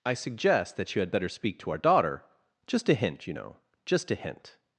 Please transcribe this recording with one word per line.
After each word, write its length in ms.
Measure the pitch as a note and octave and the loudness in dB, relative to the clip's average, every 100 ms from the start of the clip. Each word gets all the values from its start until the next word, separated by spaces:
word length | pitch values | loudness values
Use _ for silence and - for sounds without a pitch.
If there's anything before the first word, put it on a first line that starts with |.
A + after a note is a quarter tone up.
I 80 | B2 | -2
suggest 640 | B2+ C3 A2+ G3 C3+ F2 - | -2 -4 0 4 4 2 -6
that 180 | F#2+ | -2
you 40 | G#2+ | 0
had 120 | F2+ | 0
better 180 | G2 F2+ | 0 -2
speak 300 | - A2 - | -4 -6 -4
to 120 | - | -6
our 80 | |
daughter; 480 | D#2 D#3 F3+ E2 C#2 _ _ _ _ - | 0 4 4 2 -4 _ _ _ _ -4
just 220 | A#3+ - | 0 2
a 40 | |
hint, 340 | C#3 F#2+ C#2+ - | 2 2 -2 -10
you 60 | |
know, 260 | D#2 G1+ - _ _ | -10 -12 -16 _ _
just 260 | - F3+ - | 0 0 0
a 40 | |
hint." 420 | A2+ D#2+ - - _ _ | -4 -4 -10 -18 _ _